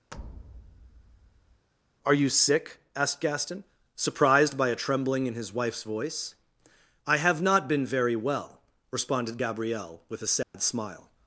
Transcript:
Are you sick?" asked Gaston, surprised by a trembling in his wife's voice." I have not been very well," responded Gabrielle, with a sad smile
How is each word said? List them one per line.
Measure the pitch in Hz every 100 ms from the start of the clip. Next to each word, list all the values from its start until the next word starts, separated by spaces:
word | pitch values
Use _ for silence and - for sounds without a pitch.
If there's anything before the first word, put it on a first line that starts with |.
| _ - - - - - - - - - - - _ _ _ _ _ _ _ _
Are | -
you | 143 139
sick?" | - - 139 - - _ 139
asked | 143 -
Gaston, | 156 147 - 185 - _ _ -
surprised | - - 143 139 151 135
by | 127
a | 117
trembling | - 135 131 131 131
in |
his | 117 104
wife's | 110 120 -
voice." | 107 107 151 - - _ _ _ _ _ _ _ -
I | 147
have | 170 156
not | 190 190 135
been | 147 123
very | 131 120 117
well," | 120 135 90 - _ _ _
responded | 123 - 131 117
Gabrielle, | 120 120 110 113 113 87 82 _
with | 113
a | 110
sad | - 123 -
smile | - 120 107 85 - _